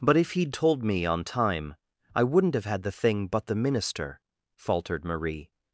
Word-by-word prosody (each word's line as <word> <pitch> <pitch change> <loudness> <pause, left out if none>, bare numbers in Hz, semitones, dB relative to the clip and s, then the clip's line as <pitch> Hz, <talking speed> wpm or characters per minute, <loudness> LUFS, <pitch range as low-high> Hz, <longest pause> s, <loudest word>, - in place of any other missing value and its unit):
"But 150 +5 +6
if 170 +4 +3
he'd 180 -8 -1
told 160 -6 +3
me 95 -5 0
on 85 0 0
time, 85 - -1 0.4
I 120 - +5
wouldn't 175 +6 +4
have 110 -6 -1
had 100 -3 -3
the 100 - -3
thing 105 -2 +1
but 110 +2 -2
the 110 - -1
minister," 120 -3 -2 0.3
faltered 85 0 -3
Marie. 80 -3 -5
105 Hz, 190 wpm, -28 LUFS, 85-135 Hz, 0.4 s, But